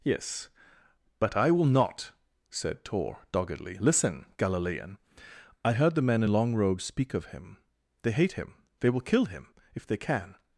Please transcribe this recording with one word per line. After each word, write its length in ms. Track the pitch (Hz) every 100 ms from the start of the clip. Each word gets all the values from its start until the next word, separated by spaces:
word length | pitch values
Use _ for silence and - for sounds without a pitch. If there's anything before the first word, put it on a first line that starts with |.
"Yes, 460 | 147 101 - - - _ - _ _ _ _ _
but 180 | 107 101
I 140 | 135
will 140 | 175
not," 480 | 151 131 107 - - _ _ _ _
said 340 | - - -
Tor 360 | - 101 62 - _
doggedly. 460 | 92 90 76 - 92
"Listen, 480 | 117 165 117 73 - -
Galilean. 640 | 98 92 90 76 85 104 _ - - - - _
I 80 | -
heard 220 | 117 160
the 80 | 160
men 200 | 127 113
in 80 | 110
long 260 | 107 117
robes 300 | 113 98 95
speak 300 | - - 131
of 120 | 95 -
him. 320 | 71 92 98 _ _ _ _
They 100 | 120
hate 240 | 110 185
him. 220 | - - _ _ _
They 100 | 120
will 100 | 127
kill 260 | - 233 208
him, 280 | 80 64 _ _
if 120 | - -
they 120 | 110
can. 380 | - 127 90 - _